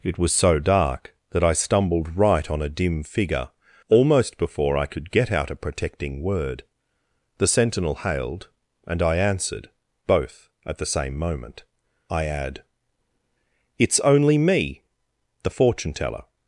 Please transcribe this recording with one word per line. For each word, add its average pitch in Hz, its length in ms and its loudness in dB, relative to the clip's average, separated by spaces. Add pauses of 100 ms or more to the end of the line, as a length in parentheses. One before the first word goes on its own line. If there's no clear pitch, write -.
It 90 140 -4
was 87 160 2
so 85 260 4
dark 80 560 0 (160)
that 85 120 0
I 82 100 4
stumbled 85 640 0
right 95 320 2
on 76 120 -4
a 73 80 -4
dim 80 340 -2
figure 73 460 -4 (400)
almost 131 480 4
before 71 400 -2
I 71 80 0
could 80 260 -12
get 117 200 0
out 73 200 -2
a 71 40 -8
protecting 73 680 -8
word. 82 400 -6 (760)
The 95 80 2
sentinel 92 500 0
hailed 71 520 -6 (380)
and 85 160 -2
I 82 140 2
answered, 98 520 -2 (380)
both - 420 0 (160)
at - 140 -8
the 78 80 -6
same 69 300 -4
moment. 73 480 -6 (440)
I 80 160 -2
add, 71 380 -6 (1160)
'It's - 220 2
only 147 380 4
me 147 440 0 (600)
the - 80 -2
fortune 113 420 2
teller.' 57 320 -6 (240)